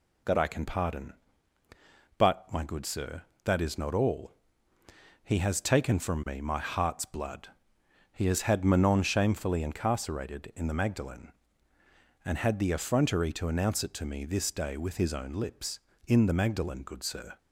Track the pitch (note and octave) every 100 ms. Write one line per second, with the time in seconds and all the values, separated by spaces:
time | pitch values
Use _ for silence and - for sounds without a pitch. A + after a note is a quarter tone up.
0 | _ _ - F2 D#2 - D#2 F#2+ F2 C#2+
1 | C2+ - _ _ _ _ _ - - _
2 | _ _ G2 F2 - F2 D#2 D#2 C#2 D#2
3 | C#2+ E2 - _ - F#2 D#2+ - D2 F2+
4 | B2 D2 - _ _ _ _ _ - -
5 | - _ - G#2 G2+ F#2 - C3+ C#3+ F#2+
6 | - D#2+ D2 C#2 D2 D2+ - - E2+ -
7 | - D2+ C#2 - - _ _ _ _ _
8 | _ - F#2+ F#2 - G2+ F#2+ F#2 G2 G2
9 | F2+ G#2+ G#2 G2+ F#2+ F2 D#2 - A2 A#2
10 | - D2 C2 C#2+ - - E2 D#2 G#2 F#2+
11 | C2+ A#1+ - _ _ _ _ _ _ _
12 | _ _ - E2 A#2 G#2 F#2+ D#2+ - B2+
13 | C#3+ F2+ E2 - E2+ E2 G2+ G#2+ - -
14 | D2 C#2+ C#2+ G2 - - D2+ C#2 F2+ -
15 | F2 D2 C2+ E2+ - - - - _ _
16 | - A#2+ G#2 F2 G#2+ G2 C#2+ C2 C#2 C#2
17 | - - - - _